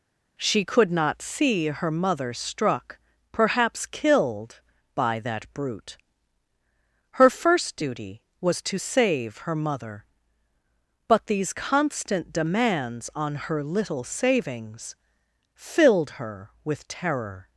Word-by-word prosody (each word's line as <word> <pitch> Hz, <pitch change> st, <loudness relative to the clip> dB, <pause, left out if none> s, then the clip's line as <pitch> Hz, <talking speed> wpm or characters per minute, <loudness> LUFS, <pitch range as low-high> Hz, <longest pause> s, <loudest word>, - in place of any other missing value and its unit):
She 210 Hz, -2 st, +3 dB
could 220 Hz, -1 st, +4 dB
not 155 Hz, -4 st, 0 dB
see 235 Hz, -, 0 dB
her 155 Hz, +2 st, -2 dB
mother 160 Hz, -6 st, -1 dB
struck, 120 Hz, -, -2 dB, 0.3 s
perhaps 225 Hz, +1 st, +2 dB
killed 120 Hz, -, +1 dB, 0.3 s
by 115 Hz, -1 st, 0 dB
that 110 Hz, -2 st, -7 dB
brute; 135 Hz, -, -8 dB, 1.1 s
her 260 Hz, 0 st, +9 dB
first 340 Hz, +6 st, +2 dB
duty 115 Hz, -7 st, -8 dB, 0.2 s
was 175 Hz, -2 st, 0 dB
to 195 Hz, -, -3 dB
save 160 Hz, -, +1 dB
her 165 Hz, -2 st, -5 dB
mother, 125 Hz, -9 st, -6 dB, 1.0 s
but 225 Hz, -2 st, +4 dB
these 195 Hz, -4 st, -1 dB
constant 275 Hz, -, -1 dB
demands 160 Hz, -, -1 dB
on 150 Hz, -1 st, -4 dB
her 150 Hz, +2 st, -4 dB
little 165 Hz, -, -3 dB
savings 125 Hz, -, -2 dB, 0.6 s
filled 195 Hz, -, +4 dB
her 105 Hz, -3 st, -11 dB, 0.2 s
with 150 Hz, -2 st, -5 dB
terror. 110 Hz, -, -5 dB
155 Hz, 110 wpm, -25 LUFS, -, 1.1 s, her